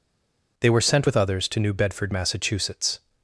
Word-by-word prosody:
They 120 - +5
were 115 0 +4
sent 145 +1 +4
with 145 - +1
others 95 -1 +1
to 110 - -2
New 105 -1 -1
Bedford, 100 0 -3
Massachusetts. 95 +1 -2
105 Hz, 165 wpm, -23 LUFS, 95-115 Hz, -, They